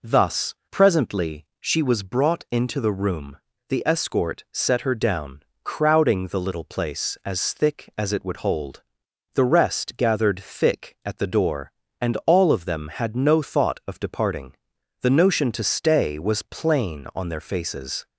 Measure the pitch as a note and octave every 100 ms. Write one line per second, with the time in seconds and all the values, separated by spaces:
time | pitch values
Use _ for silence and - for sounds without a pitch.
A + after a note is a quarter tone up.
0 | A2+ C3 F2+ - - - _ - G3 E3+
1 | A2+ G2+ E2 D2+ _ _ - E3 C3+ A2+
2 | F#2+ B2 D3 E3+ - A#2+ B2 C#3+ A2 F#2+
3 | G2 E2 C#2+ C2+ _ _ _ C3 - E3
4 | - G#2+ E2+ - _ - - B2 C3+ A#2
5 | A#2 E2+ C#2+ C#2 _ _ - - D3+ D#3+
6 | D3 F#2+ F#2 G2 F2+ E2+ D#2+ - E2 D2
7 | - - G2+ F#2 - - D3+ - - -
8 | G2+ G2 F#2 F2+ G#2 D#2+ C#2+ - _ _
9 | _ _ _ - B2+ E3+ B2+ - - -
10 | A#2 G#2+ A2 F#2+ - - D3+ - - _
11 | - - F#2+ G#2 F2+ D2 C#2 _ _ _
12 | A#2+ A2+ - F#3 F#3 A2+ E2+ D#2 D2+ -
13 | A#2 A2+ C#3 D#3+ C#3+ D3+ G2+ - - -
14 | F#2+ - G#2+ D#2 C2+ _ _ _ _ _
15 | B2 C#3 F#3+ - C3 A2 G#2+ - D#3+ D#3
16 | E2 D2+ F2+ A2 - - D#3+ D3 G2 D2+
17 | C2+ - F2+ D#2+ - F#2 E2 C#2 C2+ -
18 | -